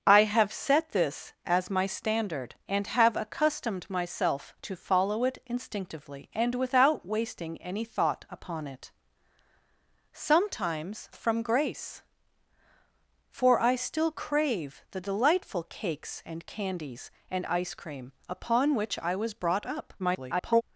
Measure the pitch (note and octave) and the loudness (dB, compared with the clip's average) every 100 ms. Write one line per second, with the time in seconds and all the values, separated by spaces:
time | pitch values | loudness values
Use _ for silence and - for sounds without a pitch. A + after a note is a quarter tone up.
0 | - G#3 G#3+ G#3+ G3+ - - C#4+ - G3 | 8 6 6 2 2 0 2 2 2 0
1 | D3+ - - _ - F3+ F3+ F#3+ F#3+ - | 0 -2 -16 _ 0 0 2 -2 -2 -4
2 | A3 A3 G#3 D#3 B2 - - G3+ G3 A#3+ | -2 -2 -2 -4 -6 -12 -4 -4 0 4
3 | A3+ G#3+ - - D4+ - A#3 F#3+ - F#3 | 4 4 -6 0 0 2 -4 -6 -4 -4
4 | F3 - F3+ C#3 - _ - F#3 - F#3 | -4 0 0 0 -6 _ -10 -10 2 2
5 | G3 G#3+ B3+ B3+ - A#3+ - G#3 F#3 D3+ | 4 0 0 -2 -6 -6 -4 -6 -6 -10
6 | - C#3 - - A#3+ B3 B3+ B3+ C#4 D#4 | -10 -12 -8 -2 0 0 2 6 6 4
7 | F3+ G#3+ A3+ - E3 E3 F3+ G3+ A#3 - | -2 -2 -2 -6 -8 -6 -6 -6 -4 0
8 | E3 - - F#3 - D#3+ D3 C3 - _ | 0 0 -8 -14 -8 -6 -6 -10 -16 _
9 | _ _ _ _ _ _ _ _ _ _ | _ _ _ _ _ _ _ _ _ _
10 | _ - - D#4 G#4 - F#3 D#3 E3 G#3+ | _ -14 2 4 4 -2 -4 -2 -6 -10
11 | - - A#3 A3+ A3+ A#3+ D4 D#3+ - - | -14 -4 0 0 2 0 0 -4 -14 -16
12 | _ _ _ _ _ _ _ _ _ _ | _ _ _ _ _ _ _ _ _ _
13 | _ _ _ - B3+ B3 A#3 B3+ - - | _ _ _ 2 4 6 4 0 -2 0
14 | D#4+ - - D4 D4+ G#3 C#3+ - _ - | -2 -2 -2 0 2 -2 -4 -10 _ -8
15 | F#3+ G3 C4 F4+ - F#3 - - G3 D3+ | -4 2 2 2 0 -6 -6 -6 -4 -4
16 | - - - E3 - - F#3+ F3+ D3+ A#2+ | -10 -14 -10 -10 -10 -6 -4 -4 -6 -10
17 | - _ _ F#3 - F3 F3+ - E3+ C#3 | -14 _ _ -6 -2 -2 -2 -8 -10 -10
18 | B2+ _ - - - A#3 C#4+ C4 G#3+ - | -12 _ -10 -10 0 2 4 2 0 -2
19 | E3+ F#3+ A3 - E3+ F3+ - G#3+ - - | -2 -2 -4 -2 0 0 -2 -8 -8 -4
20 | F3+ F3+ B2+ E3+ - A3+ - | -2 -2 -2 -4 2 2 2